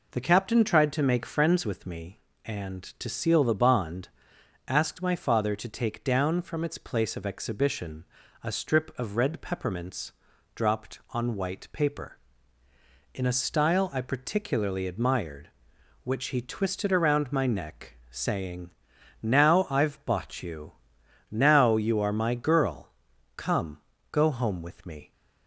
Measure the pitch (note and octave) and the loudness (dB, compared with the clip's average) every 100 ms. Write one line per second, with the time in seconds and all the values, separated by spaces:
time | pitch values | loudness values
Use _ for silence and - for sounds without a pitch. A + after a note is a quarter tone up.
0 | _ B2 - F3+ F#3+ A#3 G#3 E3 D3+ D3+ | _ -6 4 4 6 2 6 4 4 2
1 | C#3 B2 - - D#3 F3 A2 F#2+ F#2 E2 | 2 2 0 2 4 4 0 -4 -6 -8
2 | E2 - _ _ - G#2 G2 F#2 - - | -10 -14 _ _ -8 -6 -6 -8 -12 -10
3 | A#2+ - E3 E3 B2 G#2 B2 A#2 E2 F2+ | -8 -4 2 4 4 4 4 4 0 -8
4 | - _ _ _ _ _ - C3+ D#3+ - | -12 _ _ _ _ _ -2 0 0 -4
5 | F3+ F3+ - A2+ G#2 G#2 A2+ - A#2 - | -2 -2 2 2 2 -2 -6 -4 -4 -2
6 | - B2+ D3 F3 - D#3+ E3 - - A#2+ | 0 2 2 0 -2 -6 -6 -8 -4 -2
7 | A2 - G2 - - G#2+ C#3 - E2 D#2 | 0 -2 -6 -6 -8 0 -2 -2 -8 -10
8 | - _ - _ A2+ - - D#3 D#3+ - | -14 _ -20 _ -8 -8 0 0 0 -8
9 | A2 G#2 C3+ D#3+ - F3 B2+ F#2 F2 - | -4 0 0 -2 -6 -4 -2 -4 -6 -10
10 | - _ _ _ _ - A2 A2 - - | -14 _ _ _ _ 0 0 0 -6 -20
11 | _ A#2+ A#2+ G#2 F#2 F#2+ - - D3 - | _ -4 -2 -2 -4 -6 -12 -2 -2 -2
12 | - - _ _ _ _ _ _ _ _ | -12 -14 _ _ _ _ _ _ _ _
13 | _ - B2+ B2 - D#3 D#3 F3+ F#3+ C3+ | _ -2 0 0 -2 0 2 2 0 -4
14 | B2+ B2+ - G#3 - B2+ G2+ F#2+ F#2 F#2 | -4 -8 -4 -6 -2 0 0 -2 -4 0
15 | B2 C3 E2 C#2+ D2 _ _ _ _ _ | 0 0 -2 -10 -18 _ _ _ _ _
16 | - C3 - B2+ B2 - F#3+ - F#3+ F#3 | -6 -4 -2 -4 -6 -4 -4 -2 0 2
17 | E3 D3 C3+ C#3 C3 G2+ D#2 - - - | 4 2 0 0 0 0 -4 -12 -20 -20
18 | - - - G2+ F#2 F2+ F2 _ _ _ | -18 -6 -4 -2 -4 -8 -12 _ _ _
19 | - _ A2 C3+ D3+ F3+ F3+ C3+ D3+ - | -20 _ 0 4 6 4 2 0 0 -2
20 | - G2 - - F2 D#2+ D#2 _ _ _ | -2 -2 -2 -10 -8 -8 -12 _ _ _
21 | _ _ _ G#2+ C#3 D3+ A#2+ A2 A2 A2 | _ _ _ 0 4 6 6 4 2 0
22 | G#2 G#2 A2+ A#2+ C3+ E3 A2 D2+ - _ | 0 0 -2 -2 2 2 2 -4 -16 _
23 | _ _ _ - - D#3+ E2 D2 _ _ | _ _ _ -10 -2 -2 -2 -10 _ _
24 | _ D3+ D#3 B2 A#2+ F2+ E2+ - F2+ D#2 | _ 2 2 2 -2 -2 -8 -12 -12 -12
25 | - _ _ _ | -14 _ _ _